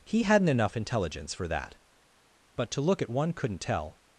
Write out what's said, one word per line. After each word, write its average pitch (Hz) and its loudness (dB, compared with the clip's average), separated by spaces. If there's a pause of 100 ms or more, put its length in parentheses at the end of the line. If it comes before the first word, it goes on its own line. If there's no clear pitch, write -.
He 226 0
hadn't 196 6
enough 117 2
intelligence 90 -4
for 90 -6
that. 73 -4 (800)
But 123 -4
to 139 -2
look 180 2
at - -2
one 151 0
couldn't 101 -4
tell 78 -4 (180)